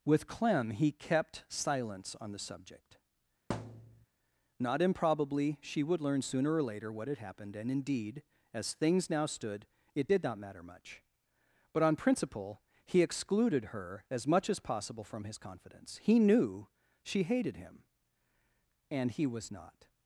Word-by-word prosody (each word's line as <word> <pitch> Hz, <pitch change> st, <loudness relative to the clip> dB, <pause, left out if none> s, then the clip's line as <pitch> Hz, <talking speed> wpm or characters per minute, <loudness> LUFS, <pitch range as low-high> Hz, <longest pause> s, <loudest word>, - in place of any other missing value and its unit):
With 150 Hz, +1 st, +4 dB
Clem 215 Hz, -, +1 dB
he 150 Hz, +8 st, +3 dB
kept 160 Hz, +2 st, -1 dB
silence 115 Hz, -10 st, -3 dB
on 110 Hz, -2 st, -10 dB
the 100 Hz, -, -11 dB
subject; -, -, -12 dB, 1.6 s
not 125 Hz, +7 st, +1 dB
improbably 150 Hz, -5 st, +2 dB
she 150 Hz, +2 st, -2 dB
would 170 Hz, +2 st, 0 dB
learn 140 Hz, -1 st, +1 dB
sooner 135 Hz, +4 st, +1 dB
or 160 Hz, -, +3 dB
later 110 Hz, -4 st, -6 dB
what 110 Hz, +3 st, -8 dB
had 145 Hz, -, -2 dB
happened, 105 Hz, -2 st, -13 dB
and 110 Hz, +4 st, -4 dB
indeed, 135 Hz, -2 st, -3 dB, 0.3 s
as 110 Hz, -2 st, -3 dB
things 170 Hz, +2 st, +3 dB
now 155 Hz, -3 st, +1 dB
stood, 110 Hz, -7 st, -6 dB, 0.3 s
it 145 Hz, +4 st, -1 dB
did 195 Hz, -4 st, +4 dB
not 115 Hz, -8 st, -3 dB
matter 100 Hz, -4 st, -13 dB
much; 90 Hz, +1 st, -17 dB, 0.7 s
but 160 Hz, 0 st, +3 dB
on 160 Hz, -1 st, +6 dB
principle 110 Hz, -, 0 dB, 0.2 s
he 180 Hz, -2 st, +5 dB
excluded 195 Hz, -, +2 dB
her 100 Hz, -1 st, -10 dB
as 125 Hz, -2 st, -4 dB
much 180 Hz, +7 st, +4 dB
as 200 Hz, -, +2 dB
possible 105 Hz, +1 st, -6 dB
from 110 Hz, -1 st, -10 dB
his 110 Hz, +1 st, -9 dB
confidence. 95 Hz, -3 st, -15 dB
He 220 Hz, +3 st, +6 dB
knew 165 Hz, -, +5 dB, 0.4 s
she 200 Hz, -, 0 dB
hated 245 Hz, -, 0 dB
him, 90 Hz, -2 st, -18 dB, 1.1 s
and 130 Hz, -5 st, -1 dB
he 145 Hz, +6 st, 0 dB
was 115 Hz, -4 st, -7 dB
not -, -, -16 dB
135 Hz, 155 wpm, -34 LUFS, 105-160 Hz, 1.6 s, on